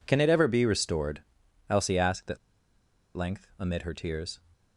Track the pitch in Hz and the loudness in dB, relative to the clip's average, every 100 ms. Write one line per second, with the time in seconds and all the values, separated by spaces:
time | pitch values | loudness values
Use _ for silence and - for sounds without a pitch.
0 | - 135 151 165 147 117 120 98 - 82 | 0 2 4 4 4 4 2 0 -2 -2
1 | 73 73 _ _ _ _ _ 104 - 92 | -4 -8 _ _ _ _ _ 0 2 2
2 | 90 92 - 82 _ _ _ _ _ _ | 2 0 -8 -12 _ _ _ _ _ _
3 | _ 90 87 98 _ - 92 87 87 80 | _ -6 -6 -6 _ -8 -6 -4 -6 -8
4 | 87 78 85 - _ _ _ | -6 -6 -8 -14 _ _ _